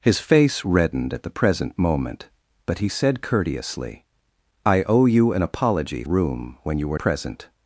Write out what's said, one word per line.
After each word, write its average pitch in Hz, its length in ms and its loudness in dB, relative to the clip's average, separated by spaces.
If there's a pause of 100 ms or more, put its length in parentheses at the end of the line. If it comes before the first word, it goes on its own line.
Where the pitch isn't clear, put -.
His - 180 2
face 151 460 2
reddened 80 480 2
at 60 80 -8
the - 80 -8
present 90 480 -2
moment, 73 500 -2 (380)
but - 140 -4
he 104 100 -2
said 135 320 -2
courteously: 65 840 -4 (640)
"I 95 180 4
owe 120 220 4
you 117 260 4
an 92 120 0
apology 82 600 -2
room 65 600 -2
when 76 160 -4
you 73 100 -2
were 76 100 -4
present. - 500 -4 (180)